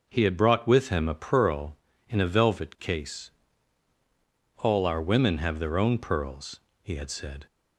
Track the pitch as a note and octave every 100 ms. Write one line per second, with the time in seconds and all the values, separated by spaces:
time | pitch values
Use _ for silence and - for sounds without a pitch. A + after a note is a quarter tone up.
0 | _ - G2+ F2+ A2 A#2 A2+ B2+ B2+ F2
1 | D#2+ D2+ - C3+ G2+ D2 D2 D2+ _ _
2 | _ G#2+ F2+ G2+ A2+ G2 E2 - - E2
3 | C#2+ - - _ _ _ _ _ _ _
4 | _ _ _ _ _ _ A#2 G#2 F2+ E2
5 | D#2+ A#2 B2 D#2 E2 D#2 D#2+ E2+ A2+ A#2+
6 | - D#2+ C#2 C2+ - - _ _ - D2+
7 | C#2+ - D2+ C#2 - _ _